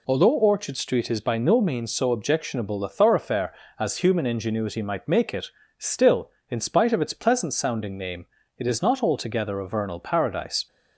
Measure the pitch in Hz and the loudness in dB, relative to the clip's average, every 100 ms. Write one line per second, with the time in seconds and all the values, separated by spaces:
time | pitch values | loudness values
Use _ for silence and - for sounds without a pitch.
0 | - 131 190 285 214 202 - 135 - 127 | 0 4 4 6 2 2 -4 -8 -2 -2
1 | - 113 123 113 123 240 196 123 117 - | 0 -2 0 0 4 4 2 -2 -4 -2
2 | 127 117 101 156 - 131 101 101 98 - | 0 0 0 0 0 -4 -2 -4 -4 4
3 | 220 180 - 104 95 - - - 110 - | 4 4 0 -2 -2 -8 -20 -6 -4 2
4 | 180 180 127 117 110 110 110 113 104 98 | 2 2 0 -2 -2 -2 -2 -4 -4 -6
5 | - 196 233 95 - _ _ _ - - | 0 0 0 -6 -8 _ _ _ -10 2
6 | 254 110 - _ _ 120 - 170 233 190 | 4 4 -2 _ _ -6 0 2 2 0
7 | 151 - 226 247 160 117 131 113 101 95 | -2 0 0 2 -2 -4 -4 -4 -6 -6
8 | 92 87 - _ _ _ 120 117 190 269 | -8 -8 -12 _ _ _ -2 0 0 2
9 | 208 135 117 113 104 98 92 107 101 85 | 0 0 -2 -4 -2 -4 -2 -4 -2 -6
10 | - 170 131 90 - - - _ _ | -2 0 0 -4 -6 -8 -8 _ _